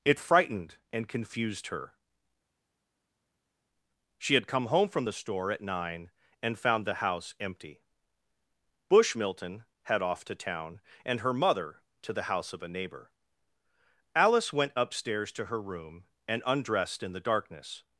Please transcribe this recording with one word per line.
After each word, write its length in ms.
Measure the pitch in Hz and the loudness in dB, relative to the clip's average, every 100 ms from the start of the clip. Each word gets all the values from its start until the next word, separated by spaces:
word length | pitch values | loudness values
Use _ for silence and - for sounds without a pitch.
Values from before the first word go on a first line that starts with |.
It 140 | 143 143 | 4 2
frightened 600 | - 175 165 104 87 - _ | 6 6 6 -4 -8 -16 _
and 160 | 113 110 | -8 -4
confused 600 | 117 110 117 113 98 - | -6 -6 -4 -4 -4 -8
her. 260 | 85 - _ _ _ _ _ _ _ _ _ _ _ _ _ _ _ _ _ _ _ _ _ _ _ | -8 -10 _ _ _ _ _ _ _ _ _ _ _ _ _ _ _ _ _ _ _ _ _ _ _
She 160 | - | 2
had 140 | 139 - | 2 2
come 180 | 135 117 | -2 2
home 220 | 160 208 | 2 2
from 180 | 160 | 0
the 80 | 117 | -4
store 400 | - - 95 95 | -6 -6 -4 -2
at 100 | 104 | -4
nine 480 | 98 92 87 85 85 _ _ _ | -4 -4 -4 -8 -14 _ _ _
and 160 | 117 113 | -6 0
found 280 | 123 113 104 | 2 2 0
the 100 | 95 | -2
house 380 | 101 87 - - | -2 -2 -6 -10
empty. 420 | 98 90 78 71 _ _ _ _ _ _ _ _ _ _ _ | -10 -10 -16 -20 _ _ _ _ _ _ _ _ _ _ _
Bush 280 | 202 226 117 | 8 8 0
Milton 480 | 101 92 92 98 - _ | -2 -4 -10 -10 -16 _
had 180 | - 107 | -2 0
off 220 | 90 87 - | 2 -2 -6
to 100 | 104 | -8
town 440 | - 85 80 90 _ - | -6 -6 -8 -14 _ -12
and 180 | 127 120 | -4 -2
her 120 | 120 | 0
mother 480 | 127 185 98 78 - _ _ | 2 2 2 -4 -12 _ _
to 120 | - | -8
the 100 | 104 | -6
house 300 | 95 92 80 | -2 -4 -4
of 80 | - | -10
a 60 | 87 | -8
neighbor. 420 | 90 92 69 - _ _ _ _ _ _ _ _ _ _ | -8 -8 -10 -18 _ _ _ _ _ _ _ _ _ _
Alice 380 | 160 202 233 - | 4 6 6 2
went 200 | 143 139 - | 0 2 0
upstairs 560 | 123 - 123 107 104 | -2 -2 -4 -2 -4
to 140 | - 101 | -6 -6
her 140 | 113 | -6
room 440 | 98 87 80 82 - _ - | -6 -8 -10 -16 -20 _ -4
and 140 | 117 127 | -4 0
undressed 560 | 139 117 104 - - | 0 2 2 0 -4
in 100 | 98 | -8
the 80 | 90 | -4
darkness. 600 | 117 107 - 76 - - _ | 0 0 -2 -16 -14 -16 _